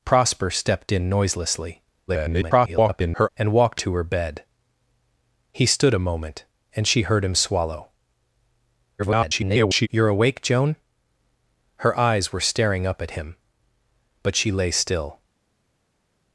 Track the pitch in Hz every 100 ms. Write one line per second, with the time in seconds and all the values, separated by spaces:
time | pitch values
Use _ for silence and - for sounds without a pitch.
0 | - 127 123 - 92 - - 98 - 95
1 | 90 101 98 87 82 - 85 - _ _
2 | - 87 76 85 85 123 117 90 110 -
3 | 87 82 107 - 107 110 120 - - 87
4 | 85 92 82 73 _ _ _ _ _ _
5 | _ _ _ _ _ - 127 - 143 101
6 | 90 82 80 - _ _ _ - 110 123
7 | 90 104 95 90 - 92 82 78 - _
8 | _ _ _ _ _ _ _ _ _ -
9 | 101 110 110 - 95 113 107 - 113 110
10 | 110 101 120 - - 123 143 156 _ _
11 | _ _ _ _ _ _ _ _ 120 -
12 | 120 107 92 90 - - 110 92 95 92
13 | 85 - 78 - _ _ _ _ _ _
14 | _ _ 101 - 113 95 90 - - 87
15 | 73 - _ _ _ _ _ _ _ _
16 | _ _ _